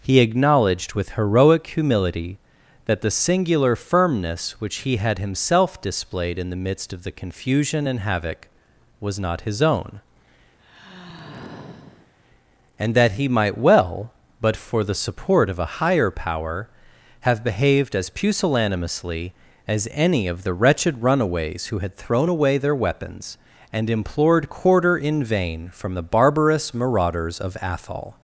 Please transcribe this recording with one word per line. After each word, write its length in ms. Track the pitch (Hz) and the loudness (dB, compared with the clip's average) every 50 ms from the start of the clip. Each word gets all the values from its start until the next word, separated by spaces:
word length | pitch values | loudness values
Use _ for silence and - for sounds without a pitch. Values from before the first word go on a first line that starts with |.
He 180 | - - 131 131 | 2 6 6 6
acknowledged 760 | 120 110 110 123 139 147 151 135 110 95 90 90 - - - | 6 6 2 2 4 4 4 4 4 4 2 0 -4 -6 -4
with 160 | 104 92 - | -4 -4 -4
heroic 560 | - - 107 101 104 120 139 151 165 160 - | -2 -2 0 2 4 6 6 6 6 4 0
humility 720 | - - 165 156 143 120 104 92 87 85 85 85 87 95 - _ _ _ _ _ _ _ _ _ | -6 -4 -2 0 2 2 2 2 0 -2 -4 -8 -8 -12 -14 _ _ _ _ _ _ _ _ _
that 140 | - 110 - | -2 -2 0
the 100 | - 107 | 0 -2
singular 640 | - - - - 180 185 185 165 170 151 135 127 117 | -2 0 0 0 0 0 2 2 2 2 4 2 2
firmness 800 | - - - - 180 185 175 143 101 87 82 85 - - - - | 0 -2 0 2 2 4 4 2 -2 -2 -4 -4 -6 -8 -12 -8
which 200 | - 110 98 - | -8 -8 -8 -8
he 200 | - - 135 127 | -6 -2 -2 -2
had 220 | 101 104 113 104 95 | 0 0 -2 -2 -2
himself 600 | 101 101 95 - - - 165 180 190 180 - - | -4 -6 -6 -6 -2 2 4 4 2 2 -2 -6
displayed 600 | - 98 - - - - - 92 87 87 87 90 | -6 -6 -6 -6 -10 -6 -4 -4 -2 -2 -4 -4
in 100 | 90 90 | -6 -6
the 60 | 90 | -6
midst 360 | 92 92 95 95 - - - | -6 -4 -4 -4 -6 -8 -12
of 120 | 98 90 - | -12 -10 -10
the 80 | 92 | -12
confusion 760 | - - - 90 - - - 127 131 143 147 - - 151 147 | -12 -10 -12 -12 -12 -8 -4 0 0 0 0 0 -2 -2 -2
and 140 | 135 131 113 | -2 -4 -4
havoc 480 | 95 107 95 87 82 82 78 - - _ _ _ _ _ _ _ _ _ _ _ | -2 -2 -2 -2 -2 -6 -8 -8 -14 _ _ _ _ _ _ _ _ _ _ _
was 180 | 104 101 95 101 | -6 -6 -4 -4
not 220 | 95 90 85 - | -4 -4 -4 -4
his 200 | - 110 104 107 | -4 -6 -2 0
own, 380 | 151 160 139 95 - - - - _ _ _ _ _ _ _ _ _ _ _ _ _ _ _ - - - 185 185 180 175 - - - - - - - - - - - - - - - - - - - _ _ _ _ _ - _ _ _ _ _ _ _ _ - | 2 2 2 0 -4 -10 -16 -18 _ _ _ _ _ _ _ _ _ _ _ _ _ _ _ -20 -20 -20 -20 -20 -20 -20 -20 -20 -18 -18 -16 -16 -16 -16 -16 -16 -16 -18 -18 -20 -20 -20 -20 -20 -20 _ _ _ _ _ -20 _ _ _ _ _ _ _ _ -4
and 160 | 107 113 113 | -4 2 4
that 180 | 123 120 113 98 | 4 4 4 2
he 140 | - 139 | 0 -2
might 300 | 135 123 113 107 101 - | 0 2 2 2 2 0
well, 560 | - 117 160 214 190 95 87 87 92 107 117 _ _ _ _ _ _ | 2 6 6 6 6 6 2 -4 -8 -10 -12 _ _ _ _ _ _
but 140 | - 110 110 | 0 0 0
for 300 | - - - - 113 104 | 0 -8 -4 -2 -2 0
the 100 | 98 98 | 0 -2
support 540 | - - - - - - - 190 170 113 98 | -4 -4 -6 -8 -6 0 2 4 4 4 2
of 100 | 90 87 | 0 -4
a 140 | 85 - - | -4 -6 -4
higher 380 | - 160 170 185 160 120 95 | -2 0 0 2 2 2 0
power, 580 | - - - 85 82 80 80 80 82 92 110 - - - - - _ _ _ _ - - | -2 -4 -6 -4 -4 -4 -4 -6 -6 -8 -8 -12 -18 -20 -20 -20 _ _ _ _ -20 -4
have 220 | - 127 120 107 117 | 0 0 0 0 -2
behaved 520 | 120 92 98 139 143 139 139 139 - - | -4 -2 2 2 4 4 4 2 0 -2
as 140 | 98 90 - | -4 -4 -4
pusillanimously 1200 | _ - - 208 202 - - 170 139 120 110 101 98 87 85 82 - - - 87 82 82 85 87 - _ - - _ _ _ | _ -2 -2 -2 0 0 0 0 2 2 2 0 0 -2 -4 -4 -6 -8 -6 -6 -6 -6 -6 -10 -12 _ -20 -20 _ _ _
as 220 | - 107 107 104 - | -4 -4 -4 -4 -6
any 380 | - 143 156 180 175 123 98 90 | -2 0 0 2 2 2 0 -2
of 140 | 85 87 95 | -4 -4 -4
the 100 | 104 87 | -6 -2
wretched 500 | 90 113 131 151 - - 175 143 117 113 | 2 4 4 4 4 0 -4 -2 0 0
runaways 640 | 127 139 139 117 90 87 85 80 78 82 87 - | 2 2 2 0 0 -2 -2 -4 -4 -6 -10 -8
who 140 | - 113 95 | -6 -6 -6
had 180 | 98 95 - | -6 -6 -8
thrown 320 | - - - 120 120 151 | -12 -6 -2 0 0 2
away 300 | 175 180 156 147 135 139 | 0 0 2 2 2 2
their 180 | 143 131 143 147 | 2 0 0 0
weapons 600 | 131 107 87 82 - - 87 87 95 - - - _ _ _ _ - - - | 0 0 -2 -2 -4 -10 -12 -12 -14 -14 -16 -16 _ _ _ _ -20 -18 -8
and 180 | - 110 113 110 | -4 -4 -2 0
implored 600 | 113 110 104 - - 151 151 160 170 165 156 - | 0 -2 -2 -4 0 2 4 4 4 2 2 -4
quarter 480 | - - - 185 185 180 165 180 175 | -12 0 4 4 4 6 4 2 0
in 260 | 147 139 147 151 151 127 | 2 0 -2 0 -2 0
vain 460 | 107 110 98 90 85 80 80 82 90 | 0 0 0 0 -2 -4 -8 -10 -14
from 220 | - - - 95 92 | -14 -8 -8 -6 -4
the 100 | 90 82 | -4 -4
barbarous 720 | 85 - 110 123 147 147 156 151 156 156 147 147 - - | 0 4 6 6 6 4 4 2 2 2 0 -2 -6 -4
marauders 640 | 117 120 131 120 98 87 85 82 85 82 82 85 - | -4 -2 0 2 2 2 2 0 -2 -4 -4 -6 -6
of 160 | 98 92 92 - 92 | -8 -8 -6 -6 -6
Athol. 540 | 92 87 - - - 92 92 92 98 - _ _ _ | -6 -6 -6 -8 -12 -12 -10 -12 -14 -18 _ _ _